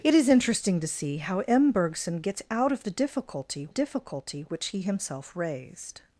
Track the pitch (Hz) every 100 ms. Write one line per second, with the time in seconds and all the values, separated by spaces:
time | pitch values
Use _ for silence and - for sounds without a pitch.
0 | 311 320 262 254 233 226 202 175 156 -
1 | 147 147 147 185 226 247 285 202 170 165
2 | - 170 196 196 - 226 269 269 220 180
3 | 277 - - 143 - 143 147 - 285 -
4 | - 143 - 143 156 165 - 196 185 196
5 | - 135 - 175 170 135 127 - - -
6 | _